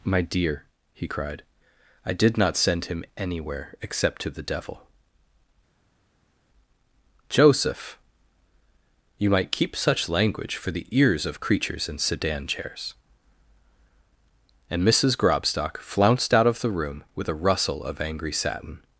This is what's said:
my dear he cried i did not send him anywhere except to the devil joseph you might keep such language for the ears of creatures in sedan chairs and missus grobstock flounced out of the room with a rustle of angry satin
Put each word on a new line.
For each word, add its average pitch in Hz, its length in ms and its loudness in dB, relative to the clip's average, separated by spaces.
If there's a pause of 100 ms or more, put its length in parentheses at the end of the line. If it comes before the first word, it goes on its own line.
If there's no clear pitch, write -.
my 95 180 2
dear 85 440 -2 (280)
he - 140 -8
cried 73 360 -8 (600)
i 95 80 -4
did 110 240 4
not 92 200 2
send 85 280 0
him 85 200 -6 (120)
anywhere 78 640 -6
except - 400 -4
to 76 100 -4
the 73 120 -12
devil - 440 -8 (2500)
joseph - 720 4 (1200)
you 104 120 2
might 95 220 2
keep - 240 -2
such - 320 0
language 85 480 0
for - 160 -6
the 85 180 -6
ears 110 360 4
of 76 160 -6
creatures - 480 0
in 73 100 -8
sedan 76 480 -2
chairs - 480 -10 (1800)
and 87 140 0
missus 123 320 4
grobstock 76 640 0
flounced 110 560 2
out 113 120 6
of 117 140 2
the 117 120 -2
room 73 320 -4 (100)
with - 140 -4
a 78 120 -4
rustle 87 440 0
of 78 180 -6
angry 78 300 -4
satin - 500 -6 (180)